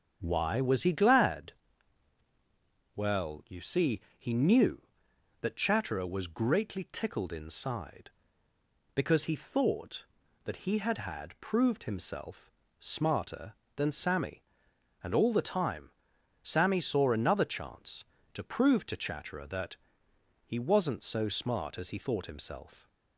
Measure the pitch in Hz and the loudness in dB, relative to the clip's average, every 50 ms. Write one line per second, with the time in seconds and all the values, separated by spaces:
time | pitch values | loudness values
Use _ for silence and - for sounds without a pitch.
0 | _ _ _ _ 90 85 87 80 80 80 98 123 135 127 131 120 - 180 160 - | _ _ _ _ -2 0 0 2 2 2 0 0 2 2 2 2 2 0 2 4
1 | 202 226 262 262 185 101 78 73 71 - - _ _ _ _ _ _ _ _ _ | 6 6 6 6 6 2 0 -4 -12 -18 -20 _ _ _ _ _ _ _ _ _
2 | _ _ _ _ _ _ _ _ _ _ _ _ _ _ _ _ _ _ _ 101 | _ _ _ _ _ _ _ _ _ _ _ _ _ _ _ _ _ _ _ -2
3 | 104 104 104 98 87 78 76 76 - - 101 87 - - - - 175 139 110 - | 0 0 0 0 0 -2 -6 -10 -12 -14 -12 -10 -8 -2 0 2 2 2 0 -2
4 | - _ _ _ - 120 117 117 135 170 226 262 240 - 67 - _ _ _ _ | -6 _ _ _ -4 -2 2 4 4 6 6 6 6 4 2 -4 _ _ _ _
5 | _ _ _ _ _ _ _ _ - 113 - - - - 202 220 214 - 110 95 | _ _ _ _ _ _ _ _ -6 -6 -4 -2 0 2 2 2 0 -2 -2 -2
6 | 92 90 87 98 92 85 82 - 110 120 151 202 220 - - 190 180 _ - - | -2 -2 -2 -4 -4 -6 -4 -2 0 2 2 2 0 -2 -8 -10 -10 _ -6 -6
7 | - - - - 95 85 87 78 78 80 - - - 135 120 107 80 69 - - | -4 -4 -2 -4 -4 -4 -6 -8 -8 -8 -8 -6 -4 -4 -4 -4 -6 -10 -14 -18
8 | - - _ _ _ _ _ _ _ _ _ _ _ _ _ _ _ _ _ - | -20 -20 _ _ _ _ _ _ _ _ _ _ _ _ _ _ _ _ _ -4
9 | 131 - 165 151 - - 160 - - - - 277 277 180 85 73 - - - - | 2 4 2 2 4 0 -2 -4 -6 -2 0 2 2 2 2 0 -6 -10 -12 -14
10 | - _ _ _ _ _ _ _ _ - 104 - - 180 208 214 190 233 220 - | -14 _ _ _ _ _ _ _ _ -8 -8 -4 -2 -2 -2 0 0 -2 -4 -2
11 | 98 95 80 73 73 90 - _ - - - 226 262 254 220 - - - 104 90 | -6 -8 -8 -8 -10 -12 -14 _ -6 0 2 4 4 4 2 0 -4 -4 -4 -4
12 | - - - 69 - - - - - _ _ _ _ _ _ _ - - - - | -4 -6 -6 -6 -8 -10 -14 -16 -20 _ _ _ _ _ _ _ -8 -6 -2 0
13 | 151 160 151 110 - - - - 80 107 - _ _ _ _ - 147 151 147 - | 2 2 2 2 0 -4 -10 -10 -12 -14 -14 _ _ _ _ -2 -2 0 0 0
14 | - 180 185 180 127 76 76 - _ _ _ _ _ _ _ _ _ _ _ _ | 0 2 2 0 -2 -4 -8 -14 _ _ _ _ _ _ _ _ _ _ _ _
15 | - 87 95 123 208 240 220 190 - - - 185 175 131 85 76 69 - _ _ | -6 0 4 4 4 4 4 0 0 0 -2 0 0 0 -2 -6 -12 -18 _ _
16 | _ _ _ _ _ _ _ _ _ - - 156 175 190 196 180 - - - 143 | _ _ _ _ _ _ _ _ _ 0 2 2 4 4 2 0 0 0 2 4
17 | 139 131 113 110 113 151 202 - 151 - - - 78 64 58 - _ - - - | 4 4 4 4 4 2 2 2 0 -2 -2 -8 -8 -10 -14 -12 _ -10 -10 -10
18 | - _ _ _ _ _ _ - - _ - - 254 285 269 208 - - - - | -14 _ _ _ _ _ _ -12 -10 _ 0 4 6 6 6 4 2 -4 -6 -4
19 | - - 87 76 - - - 76 71 76 90 95 90 - - _ _ _ _ _ | -4 -6 -6 -8 -8 -10 -10 -10 -8 -6 -6 -6 -6 -6 -10 _ _ _ _ _
20 | _ _ _ _ _ _ _ _ _ _ 120 120 120 147 202 208 175 151 113 - | _ _ _ _ _ _ _ _ _ _ -6 -4 0 2 2 4 4 2 -4 -4
21 | - - - 113 110 104 - - - 123 120 101 78 76 - - 90 - - 104 | -4 -2 0 0 0 0 0 -2 0 0 -2 -2 -2 -4 -6 -8 -8 -6 -8 -6
22 | - - 120 95 87 - 76 73 - - 73 65 - - - - - _ _ _ | -2 -2 -2 -2 -2 -6 -8 -6 -6 -6 -6 -10 -12 -18 -20 -20 -20 _ _ _
23 | _ _ _ | _ _ _